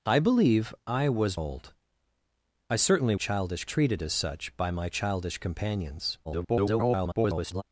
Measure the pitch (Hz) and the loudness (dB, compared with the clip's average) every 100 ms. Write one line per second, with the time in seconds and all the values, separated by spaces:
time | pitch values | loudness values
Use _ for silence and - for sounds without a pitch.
0 | - 127 180 247 160 110 113 - - 127 | 4 4 4 6 6 4 2 -10 -4 0
1 | 143 113 107 90 76 64 - _ _ _ | 0 2 0 0 -6 -8 -14 _ _ _
2 | _ _ _ _ _ _ _ 117 - 185 | _ _ _ _ _ _ _ -2 2 4
3 | 123 98 - 101 92 87 - - 143 107 | 4 2 0 -2 -2 -6 -4 0 0 0
4 | 78 - 82 76 - - 90 87 87 - | -2 -4 -4 -6 -12 -4 -2 -2 -4 -2
5 | 104 95 87 - 92 85 104 104 80 76 | -2 -2 -4 -6 -6 -4 -2 -2 -4 -6
6 | - - 80 80 90 113 101 113 120 95 | -8 -8 -6 -6 0 0 2 2 2 2
7 | 90 101 110 92 85 92 - | 0 0 0 0 -4 -6 -8